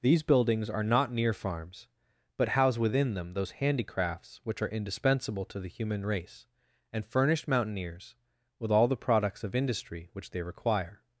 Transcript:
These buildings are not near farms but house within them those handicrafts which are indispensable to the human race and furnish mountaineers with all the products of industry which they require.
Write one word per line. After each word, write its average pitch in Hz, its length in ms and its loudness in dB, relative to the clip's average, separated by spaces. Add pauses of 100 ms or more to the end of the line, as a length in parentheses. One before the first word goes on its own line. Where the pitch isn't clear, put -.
These 156 220 4
buildings 113 460 2
are 104 140 -2
not 123 280 2
near 117 220 0
farms 87 540 -8 (540)
but 117 80 2
house 131 300 2
within 117 340 0
them 87 200 -6
those 98 180 -2
handicrafts 117 920 -4
which 110 200 -4
are 104 40 -2
indispensable 107 800 -2
to - 140 -10
the 92 80 -8
human 104 360 -4
race 101 440 -4 (440)
and 110 140 -4
furnish 143 420 2
mountaineers 101 680 -2 (420)
with 110 140 -2
all 107 160 6
the 127 100 0
products 104 460 2
of 98 100 -4
industry 120 600 -4
which - 180 -10
they 92 100 -2
require. 92 600 -2 (160)